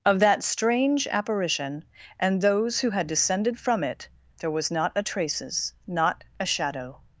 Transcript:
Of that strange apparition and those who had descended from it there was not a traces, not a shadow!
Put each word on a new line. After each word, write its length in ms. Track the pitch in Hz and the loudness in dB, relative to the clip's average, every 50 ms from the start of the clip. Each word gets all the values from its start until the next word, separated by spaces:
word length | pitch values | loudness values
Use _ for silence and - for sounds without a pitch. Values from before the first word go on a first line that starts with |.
| _ | _
Of 160 | 202 196 190 | 4 4 6
that 220 | 208 208 196 - - | 6 4 4 4 0
strange 640 | - - - 220 226 240 247 262 277 285 277 - | -4 -2 0 0 2 2 2 2 2 2 0 0
apparition 760 | - - 208 208 - 214 202 180 160 - - 139 139 143 151 - _ _ - - - - - | 0 -2 -2 -2 0 -2 0 0 0 -2 -2 -2 -6 -6 -8 -12 _ _ -20 -20 -20 -4 -2
and 220 | 190 190 190 185 | 0 2 2 4
those 380 | 180 202 202 202 226 233 233 - | 4 4 4 4 0 0 -2 -2
who 100 | - 240 | -2 0
had 160 | 196 202 170 | 0 0 -2
descended 540 | 151 160 151 - - 185 196 214 240 240 - | 0 0 -2 0 0 0 0 0 -2 -2 -2
from 240 | - 262 233 196 151 | 0 0 0 0 0
it 260 | 127 - - - - - - _ - _ - | -4 -4 -8 -14 -20 -20 -20 _ -20 _ -6
there 100 | - 160 | -6 -2
was 220 | 156 156 151 - | -2 -2 -2 -2
not 220 | 170 160 160 - - | -2 0 -2 0 -2
a 80 | 202 208 | -4 -4
traces, 720 | - - 202 165 151 - - 135 131 - - - - - _ _ | -2 -4 -4 -2 -2 -4 -6 -8 -6 -6 -6 -6 -6 -10 _ _
not 380 | - 175 165 160 170 - - - - - - | -6 -2 2 2 2 0 -2 -14 -20 -8 -6
a 60 | 190 | -4
shadow! 560 | - - - 165 143 135 135 127 127 127 - - - _ _ | -2 -2 -2 -2 -2 -2 -6 -10 -10 -12 -18 -20 -20 _ _